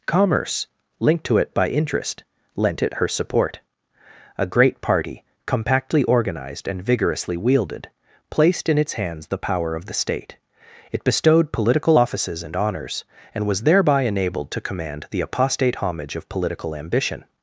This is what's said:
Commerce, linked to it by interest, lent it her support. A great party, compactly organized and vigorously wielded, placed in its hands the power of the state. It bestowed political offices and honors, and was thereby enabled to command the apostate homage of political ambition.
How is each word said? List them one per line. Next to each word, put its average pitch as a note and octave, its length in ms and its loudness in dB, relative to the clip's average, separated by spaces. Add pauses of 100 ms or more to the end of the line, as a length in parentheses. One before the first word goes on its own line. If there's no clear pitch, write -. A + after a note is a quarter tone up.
Commerce, F3 600 2 (320)
linked D#3 260 2
to A2 120 4
it - 160 2
by - 160 2
interest, - 540 -2 (320)
lent G2+ 280 0
it - 120 -2
her - 120 0
support. - 520 -2 (800)
A G2 100 -2
great B2 340 2
party, D#2 420 -2 (220)
compactly C3 580 0
organized E2+ 640 -2
and F#2 140 -6
vigorously F#2 560 0
wielded, G2 520 0 (400)
placed E3 400 0
in D3 80 2
its D3+ 160 -2
hands E2+ 340 -6
the G2 100 -4
power E2+ 380 -2
of E2 100 -8
the - 80 -10
state. - 440 -4 (540)
It - 140 -4
bestowed D#3 480 4
political C#3 440 4
offices A#2 480 0
and E2 120 -10
honors, F#2 500 -4 (300)
and G#2+ 100 -2
was G#2 180 0
thereby D3+ 400 4
enabled F#2+ 480 0
to - 100 -6
command D#2+ 500 -6
the F#2 100 -2
apostate B2+ 560 0
homage E2 380 -4
of - 140 -8
political E2+ 460 -4
ambition. D#2+ 500 -4 (180)